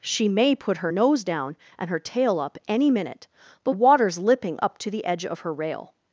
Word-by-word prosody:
"She 220 - +1
may 235 +8 +4
put 195 -7 -3
her 170 -3 -3
nose 235 - +2
down 155 -4 -4 0.2
and 185 -1 -7
her 165 - -1
tail 225 +1 0
up 140 0 -6
any 255 +8 +3
minute. 235 -7 -2 0.4
The 265 - +2
water's 235 -6 +5
lipping 200 - +1
up 200 -1 -1
to 210 -2 -7
the 215 - -5
edge 175 0 -3
of 170 - -7
her 165 -2 -6
rail." 155 +1 -7
200 Hz, 215 wpm, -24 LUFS, 170-240 Hz, 0.4 s, water's